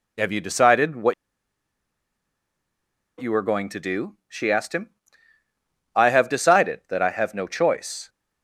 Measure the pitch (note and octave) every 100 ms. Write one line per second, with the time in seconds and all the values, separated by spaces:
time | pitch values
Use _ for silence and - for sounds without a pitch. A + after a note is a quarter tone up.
0 | _ - G#2+ G#2 F#2 - A#2+ A#2+ D#3 C3+
1 | A2 G2+ _ _ _ _ _ _ _ _
2 | _ _ _ _ _ _ _ _ _ _
3 | _ - B2 A2 G2+ G#2 G2 G#2 F#2 F#2+
4 | F3+ _ _ - A2+ G#2 - E3+ A3+ _
5 | _ _ _ _ _ _ _ _ _ G#2+
6 | A#2+ C3 B2+ - - G3 B2 C#2 _ F#2
7 | F#2 A2 G#2+ G2+ F#2 - E3 A2 - -
8 | - _ _ _